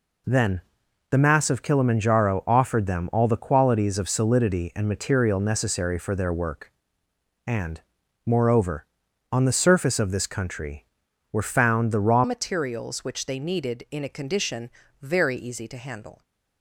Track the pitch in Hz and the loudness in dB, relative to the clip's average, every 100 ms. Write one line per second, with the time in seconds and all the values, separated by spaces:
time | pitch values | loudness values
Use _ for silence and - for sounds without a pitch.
0 | _ _ - 127 110 90 _ _ _ _ | _ _ 0 2 2 0 _ _ _ _
1 | _ 135 147 151 - 135 - 139 127 113 | _ 4 6 4 2 -4 0 2 2 2
2 | 113 110 101 95 - 120 127 117 95 87 | 2 4 2 0 2 2 2 0 0 -2
3 | 87 110 117 113 - 135 135 110 101 98 | -2 0 0 0 2 4 4 2 0 -2
4 | 92 - 110 123 113 90 87 - 104 101 | -4 -2 2 2 2 0 -4 -4 -4 -4
5 | - 135 117 95 101 107 110 - 90 87 | 0 2 2 2 0 -2 -4 -2 -2 -2
6 | - 95 90 85 85 78 - _ _ _ | -2 -2 0 -2 -4 -6 -16 _ _ _
7 | _ _ _ _ - 113 82 80 _ _ | _ _ _ _ -6 -4 -4 -8 _ _
8 | _ _ - 117 117 117 92 73 _ _ | _ _ 0 2 4 4 2 -6 _ _
9 | _ _ _ 127 131 - 180 180 139 - | _ _ _ 0 0 2 4 4 2 0
10 | 101 95 - - 90 - 76 73 _ _ | -2 -2 -4 -6 -8 -8 -10 -12 _ _
11 | _ _ _ 110 - - 120 113 117 107 | _ _ _ -6 -2 2 4 2 0 0
12 | 104 120 127 247 - 185 135 113 123 123 | 4 4 2 -2 -4 -4 -4 -6 -10 -8
13 | 135 - - 131 151 185 131 120 - 147 | -8 -8 -8 -6 -4 -4 -4 -8 -8 -8
14 | 135 - 135 202 - 120 117 _ _ _ | -8 -10 -6 -4 -4 -6 -10 _ _ _
15 | 139 180 147 123 117 120 113 127 135 110 | -4 0 0 0 -8 -10 -12 -12 -12 -12
16 | 95 - _ _ _ _ | -14 -20 _ _ _ _